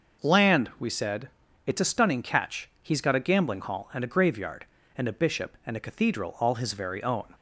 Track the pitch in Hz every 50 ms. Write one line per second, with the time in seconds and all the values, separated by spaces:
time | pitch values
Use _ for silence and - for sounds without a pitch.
0 | _ _ _ _ - 143 175 202 202 196 180 147 110 - - - 127 117 - -
1 | 117 104 101 107 127 - _ _ _ _ _ _ _ - - - 185 - - -
2 | 233 196 143 123 110 - - 113 95 - - - - _ _ _ _ - 160 135
3 | - 147 131 135 127 - 185 202 175 127 98 95 - - 98 95 - - - 127
4 | 123 120 - 185 185 175 117 107 92 80 71 - - _ _ _ _ _ _ -
5 | 127 113 104 - 170 156 - - 92 - - _ _ - 117 - - 110 - -
6 | 220 233 - 110 90 85 - - 117 120 123 113 127 104 104 101 95 90 92 104
7 | 110 123 123 104 - - - _